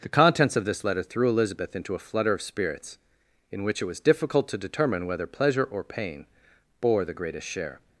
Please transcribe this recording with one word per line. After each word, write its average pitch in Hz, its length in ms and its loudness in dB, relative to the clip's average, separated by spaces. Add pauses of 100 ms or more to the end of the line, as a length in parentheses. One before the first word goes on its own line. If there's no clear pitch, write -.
The - 80 -10
contents 156 460 6
of 107 100 2
this 98 180 -2
letter 92 200 0
threw 123 260 0
Elizabeth 107 460 0
into 95 180 -4
a 87 60 -4
flutter 107 340 0
of 90 80 -2
spirits, - 560 -6 (540)
in 101 120 -6
which 104 200 -2
it 95 60 -2
was 85 100 -8
difficult 147 480 2
to 117 100 -8
determine 98 480 -2
whether 87 220 -4
pleasure 135 380 0
or 98 180 -8
pain 87 420 -10 (560)
bore 110 240 2
the 82 80 -6
greatest 80 340 -6
share. 78 340 -8 (200)